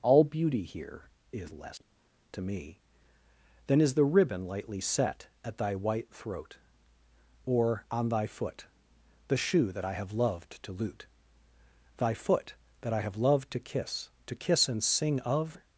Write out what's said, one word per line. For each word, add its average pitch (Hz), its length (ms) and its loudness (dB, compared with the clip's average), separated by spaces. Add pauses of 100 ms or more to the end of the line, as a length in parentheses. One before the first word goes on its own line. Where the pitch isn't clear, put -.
All 135 220 8
beauty 151 400 0
here - 460 -12 (220)
is 98 200 -10
less - 300 -14 (540)
to 101 80 -8
me 92 400 -8 (840)
Than 139 140 6
is 135 140 4
the 147 100 6
ribbon 139 420 4
lightly 98 340 -6
set - 480 -2 (160)
At 117 120 -8
thy 101 180 -2
white 107 360 -2
throat; - 480 -10 (880)
or, 117 460 2
on 117 180 0
thy 110 180 0
foot, - 400 -8 (600)
The 135 80 2
shoe 127 360 2
that 92 120 -6
I 92 80 -2
have 98 200 -6
loved 107 500 -2
to 101 100 -10
lute. 98 340 -6 (920)
Thy 113 180 0
foot, - 400 0 (260)
that 117 120 -4
I 110 80 0
have 101 160 -4
loved 135 340 2
to 127 80 -4
kiss; - 520 -6 (160)
To 123 80 -8
kiss - 340 2
and 110 140 -2
sing 151 380 0
of! 156 380 -2 (180)